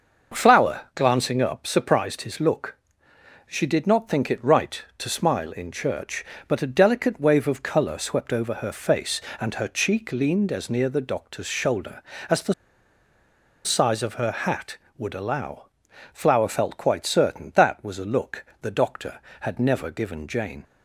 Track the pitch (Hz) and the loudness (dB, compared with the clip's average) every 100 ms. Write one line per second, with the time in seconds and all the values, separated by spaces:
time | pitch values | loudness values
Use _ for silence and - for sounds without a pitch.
0 | _ _ _ - 226 240 98 - - - | _ _ _ 4 8 8 6 0 -12 2
1 | 131 127 - 127 107 73 - 175 - 131 | 4 4 0 0 0 -2 0 0 4 2
2 | 98 - 113 - 156 - - - _ _ | 2 -8 -12 0 0 0 -8 -16 _ _
3 | _ _ - - _ - 151 160 185 220 | _ _ -20 -20 _ -4 0 0 2 2
4 | 220 151 - 117 123 147 87 - - - | 2 -2 0 -2 4 4 2 -12 -16 -12
5 | 117 - 165 117 78 - 90 - 143 80 | -8 0 2 0 -4 -10 -10 -4 -4 -4
6 | - - - - - 143 143 127 190 233 | -8 -12 -12 -20 -6 -4 0 6 6 6
7 | 254 - 147 151 143 131 - 156 117 78 | -2 2 4 4 2 -4 0 0 0 -4
8 | - - - 117 117 110 107 - - 98 | -4 -4 -2 -4 -2 -4 -6 -6 0 0
9 | - - - - 117 - 107 - - 220 | 0 -8 -8 -6 -6 -4 -6 -2 0 0
10 | - 123 139 185 202 104 - 120 131 143 | -2 -2 0 2 0 -2 -2 0 0 -2
11 | 127 101 _ - 95 - 143 110 - - | -4 -6 _ -12 -8 -2 0 0 -4 -16
12 | - - - 165 - - _ _ _ _ | -18 -16 0 0 0 -4 _ _ _ _
13 | _ _ _ _ _ _ - - 127 110 | _ _ _ _ _ _ -2 2 2 2
14 | 117 - 117 - - - - - _ - | -2 -2 -4 -2 -4 -4 -6 -18 _ -10
15 | 107 92 101 139 73 71 - _ _ - | -8 -6 -4 -4 -6 -12 -20 _ _ -20
16 | - - 156 123 107 - 98 - - 98 | -20 0 4 4 4 0 -2 0 0 0
17 | - 180 113 - - - 139 - 107 92 | 0 2 2 0 -4 -2 -2 -4 -10 -8
18 | 95 123 - - - _ 110 98 123 - | -4 -4 -4 -14 -18 _ -8 -2 -4 -4
19 | - - - - - 90 127 127 82 85 | -14 -16 -20 -10 -10 -4 -2 -2 -4 -8
20 | 107 78 76 120 104 71 - _ | -8 -8 -8 -8 -8 -12 -18 _